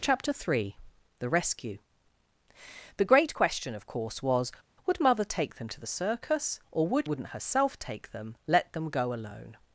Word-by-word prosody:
CHAPTER 275 +1 +2
THREE 110 - -1 0.4
The 125 - -4
Rescue 170 +4 +1 1.2
THE 200 - +3
GREAT 275 +8 +7
QUESTION, 125 -5 0
of 105 - -11
course, 115 -1 -3
was, 125 -2 +1 0.3
Would 365 -1 +1
Mother 245 -7 +5
take 165 -8 -3
them 115 - -9
to 110 - -10
the 115 - -12
circus, 235 - -1
or 160 0 +1
would 150 -3 0
wouldn't 150 -3 -6
herself 270 +1 +2
take 105 - -10
them, 110 0 -10
let 175 +3 +4
them 160 -1 -4
go 125 -4 -1
alone? 110 -3 -11
150 Hz, 165 wpm, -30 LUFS, -, 1.2 s, GREAT